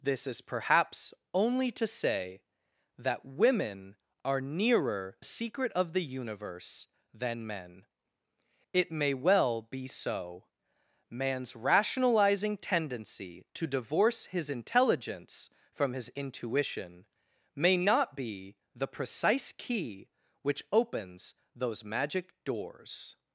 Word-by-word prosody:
This 135 -2 +1
is 130 -3 -1
perhaps - - +2 0.2
only 245 +7 +2
to 225 +1 -1
say 95 - +1 0.6
that - - -2
women 110 - +1 0.3
are 135 0 +1
nearer 140 - +1
secret 235 +2 +1
of 180 -2 0
the 185 - +2
universe 110 - -5 0.3
than 115 0 -4
men. 95 -3 -10 0.9
It 180 -2 +3
may 145 -3 +1
well 130 - +4
be 130 +4 -9
so. 90 -8 -3 0.6
Man's 130 0 -3
rationalizing 210 - +4
tendency 125 - -3
to 165 - -2
divorce 150 - +2
his 175 -5 -1
intelligence 230 - +1 0.2
from 140 -4 -1
his 130 -3 -2
intuition 125 -9 -3 0.5
may 180 +5 +5
not 180 -6 +3
be 100 -6 -8 0.2
the 135 +3 -3
precise 245 +6 +3
key 165 - -5 0.3
which 145 +1 -1
opens 110 - 0 0.2
those 115 -3 -3
magic 145 - -2
doors! - - -5
135 Hz, 110 wpm, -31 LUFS, 110-185 Hz, 0.9 s, may